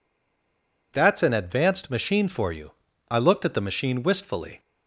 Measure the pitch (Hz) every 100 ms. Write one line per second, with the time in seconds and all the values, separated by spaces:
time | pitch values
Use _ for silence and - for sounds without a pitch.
0 | _ _ _ _ _ _ _ _ _ 135
1 | 175 - 147 113 90 123 175 185 - 120
2 | - 202 196 - 95 80 76 _ _ _
3 | _ 117 131 202 165 - 101 - 135 127
4 | 135 196 - 95 80 - _ _